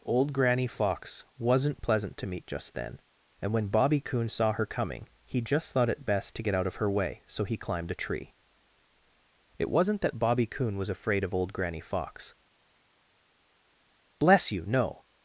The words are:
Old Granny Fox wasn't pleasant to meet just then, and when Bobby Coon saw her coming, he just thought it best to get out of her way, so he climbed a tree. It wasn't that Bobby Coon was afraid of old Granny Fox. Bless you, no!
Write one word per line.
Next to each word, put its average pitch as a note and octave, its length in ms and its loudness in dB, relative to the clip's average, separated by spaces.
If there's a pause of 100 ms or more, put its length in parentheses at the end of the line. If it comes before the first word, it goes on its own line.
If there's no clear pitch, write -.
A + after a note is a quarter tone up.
Old C3 300 2
Granny B2+ 320 2
Fox - 600 -2 (120)
wasn't C3 460 2
pleasant G#2+ 340 0
to - 100 -6
meet F#2 200 -6
just - 260 -6
then, A#1 280 -8 (400)
and G2+ 120 -2
when A2 140 0
Bobby B2+ 320 4
Coon A#2 300 -2
saw A2 240 0
her G#2+ 120 0
coming, D#2+ 440 -6 (160)
he B2+ 160 -2
just D3 320 -2
thought B2 160 4
it - 160 -4
best G2+ 300 0
to A2 80 -6
get G#2 120 0
out F#2 120 2
of F#2 100 -4
her G#2 120 2
way, G2 380 0
so - 160 -4
he G#2+ 140 -2
climbed F2 340 -4
a F#2 40 -2
tree. - 380 -6 (1200)
It - 120 -2
wasn't F#3 320 0
that - 180 -2
Bobby A#2 280 2
Coon A2 300 -4
was G2 120 -4
afraid G2 360 0
of F#2+ 100 -4
old F#2 160 0
Granny E2+ 300 -4
Fox. - 540 -8 (1800)
Bless F#3 320 6
you, F2 160 -4
no! A2+ 380 0 (200)